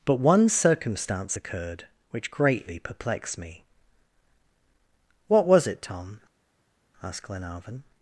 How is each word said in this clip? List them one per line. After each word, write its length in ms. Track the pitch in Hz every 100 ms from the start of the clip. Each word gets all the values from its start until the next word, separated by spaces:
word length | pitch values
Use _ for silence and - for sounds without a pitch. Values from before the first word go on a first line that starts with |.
But 120 | -
one 340 | 131 131 196 220
circumstance 880 | - 170 160 123 101 - 95 95
occurred 500 | - - 95 85 87 - _ _
which 200 | 120 -
greatly 480 | - 143 127 - 85
perplexed 640 | - - 117 107 - -
me." 260 | 82 85 _ _ _ _ _ _ _ _ _ _ _ _ _ _ _ _ _
"What 200 | 214 180
was 180 | 185 123
it, 160 | 87
Tom?" 380 | - 92 90 107 _ _ _ _ _ _ _ _
asked 220 | 92 -
Glenarvan. 580 | - 95 90 87 92 127 - _